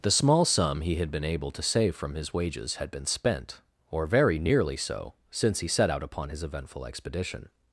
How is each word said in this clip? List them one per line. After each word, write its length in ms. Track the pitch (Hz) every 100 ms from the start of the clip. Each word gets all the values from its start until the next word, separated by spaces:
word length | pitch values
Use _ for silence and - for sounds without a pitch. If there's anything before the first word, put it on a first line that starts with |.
The 80 | 104
small 340 | - 139 160
sum 360 | 175 - 80 71
he 140 | 80
had 160 | 82 80
been 120 | 73
able 280 | 78 82 71
to 100 | -
save 340 | - 120 107
from 200 | - 76
his 180 | 73 76
wages 420 | 87 85 69 55
had 140 | - 76
been 160 | 71
spent, 560 | 69 - 123 76 - - _ _ _
or 160 | 80 80
very 320 | 120 139 80
nearly 360 | 82 135 78
so, 380 | 67 - 50 50 - _
since 300 | - 117 98
he 80 | 82
set 240 | - 101
out 160 | 73
upon 240 | 73 - 71
his 140 | 76
eventful 420 | 80 73 69 65
expedition. 640 | 62 - - 85 92 57 - _ _